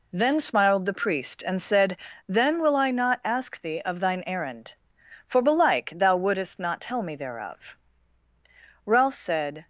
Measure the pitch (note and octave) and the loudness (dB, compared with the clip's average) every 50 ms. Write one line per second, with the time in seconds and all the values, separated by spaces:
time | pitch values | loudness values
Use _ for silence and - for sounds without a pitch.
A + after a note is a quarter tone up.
0 | _ _ - F3 A3+ B3+ D4 D#4 - - - G#3 G3 G3 G3 G3 F#3 G3 F#3+ - | _ _ -2 0 2 2 2 2 0 2 2 4 4 4 4 2 0 -4 -4 -2
1 | - A3 E3 C#3 B2 - - - - - F#3 F#3 - - G#3 G3+ G3 F#3+ F3+ - | -2 -2 -2 -2 -2 -6 -6 -6 -4 -4 -2 -2 0 2 4 4 4 2 0 -8
2 | - - - - _ - F#3 A3 B3 D4 E4 E4+ D#4+ D4+ C#4+ C#4 C4+ C4 B3+ B3 | -12 -20 -20 -20 _ -2 0 2 2 2 0 2 2 2 2 2 2 0 0 0
3 | B3 B3 B3+ B3 - G#3+ A#3 B3+ B3+ - - - - E3 D#3 E3 - F#3 F3 F3 | 0 0 0 -2 -2 -4 -2 -2 -4 -6 -10 -10 -8 -8 -8 -6 -6 -6 -4 -2
4 | F#3+ F#3 F#3 F#3 - - F#3 F#3 D#3 C3+ A#2+ A2+ A#2 - - _ _ _ _ _ | -2 -2 -2 -2 -6 -6 -6 -6 -6 -6 -8 -12 -16 -20 -20 _ _ _ _ _
5 | _ _ - - _ - - B3+ A#3+ C#4+ D#4 E4 E4 C4 D3+ B2 - - D#3+ F3 | _ _ -20 -20 _ 0 0 4 4 4 4 4 4 4 4 0 -2 -6 -2 2
6 | F#3+ F#3+ F#3 F3+ F3+ G3+ G3 F#3 F#3+ - - - F3+ F3 E3+ - - - B3 B3 | 4 4 4 4 2 0 0 0 -2 -6 -6 -6 -4 -6 -6 -6 -8 -6 -6 -4
7 | G3+ E3 C#3+ C3+ C#3+ B2+ A#2+ A#2 G#2+ F2 - _ - - - _ _ _ _ _ | -4 -6 -8 -8 -8 -8 -8 -8 -10 -10 -12 _ -18 -20 -20 _ _ _ _ _
8 | _ _ _ _ _ _ _ _ _ _ _ _ - - _ _ _ G#3 A3 B3 | _ _ _ _ _ _ _ _ _ _ _ _ -20 -20 _ _ _ 2 4 4
9 | C4 C4+ C4 - - - E3 D#3 D3 D3 D3 D#3 E3+ | 4 4 2 0 0 0 0 -2 -2 -4 -6 -10 -14